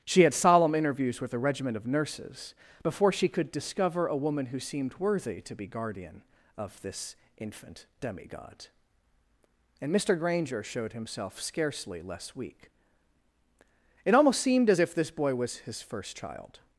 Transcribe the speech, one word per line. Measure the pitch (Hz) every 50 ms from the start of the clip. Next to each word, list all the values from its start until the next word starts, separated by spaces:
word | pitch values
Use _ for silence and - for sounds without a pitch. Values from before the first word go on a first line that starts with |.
| _
She | - - 185
had | 170 147 123
solemn | - - 180 175 175 170 156 156
interviews | 156 156 147 135 135 135 123 120 -
with | 131 120 -
a | 120
regiment | 123 143 139 123 135 131 110
of | 107 110
nurses | 123 135 151 151 - - - - - - - - - - _ - - - _
before | - 165 - - 202 196
she | 190 - 196 175
could | - 185 160 139
discover | - 147 - - - - 190 180 160 175 170
a | - 151
woman | 139 139 156 147 147 131
who | 117 135 127
seemed | - - - 143 135 127 -
worthy | - 180 208 208 185 - 120 92 90
to | - - 107
be | - 101
guardian | 92 - 117 113 110 101 95 90 76 60 104 _ _ _ _ _ _ _
of | - 104 92 - -
this | - 95 92 - - - - _ _ _ _
infant | _ 110 107 101 - - 110 110 - - _ _ _
demigod. | - 120 98 - - - - - - - - - - - _ _ _ _ _ _ _ _ _ _ _ _ _ _ _ _ _ _ _ _ _ _
And | 139 143
Mister | 175 202 - - 190
Granger | 160 160 175 170 175 160 127 131 107
showed | 101 - - 127 113 107
himself | - 117 110 - - 123 101 95 - -
scarcely | - - - 165 156 147 123 - - 107 92 85
less | 82 95 87 - - - -
weak. | 135 117 76 - _ - _ _ _ _ _ _ _ _ _ _ _ _ _ _ _ _ _ _ _ _ _ _ _ _ _ _ _ _
It | 185 202
almost | 269 302 285 220 -
seemed | - 269 254 254 247 214
as | 196 170
if | 170 160 -
this | 170 156 -
boy | - 156 147 139 131
was | 123 123 117 - -
his | - 123 110 -
first | - - - 104 92 - -
child. | - - 82 65 50 50 - - - _ _ _